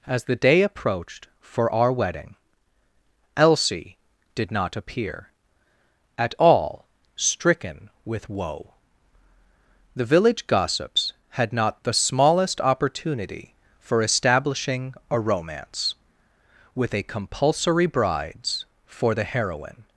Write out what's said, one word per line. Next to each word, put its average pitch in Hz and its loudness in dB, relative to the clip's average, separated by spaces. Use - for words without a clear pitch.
As 127 -2
the 127 -2
day 143 6
approached 104 -4
for - -2
our 120 2
wedding 87 -6
Elsie 143 2
did 107 -4
not 95 -2
appear 101 -8
at 120 -2
all 131 4
stricken 104 -2
with 107 -8
woe. 90 -8
The 127 -2
village 196 4
gossips - 0
had 117 -2
not 110 -2
the 113 -2
smallest 160 2
opportunity 131 -4
for 117 0
establishing 131 0
a 120 0
romance, 82 -4
with 120 -2
a 104 -2
compulsory 156 0
brides 87 -4
for - -2
the 107 -2
heroine. 92 -8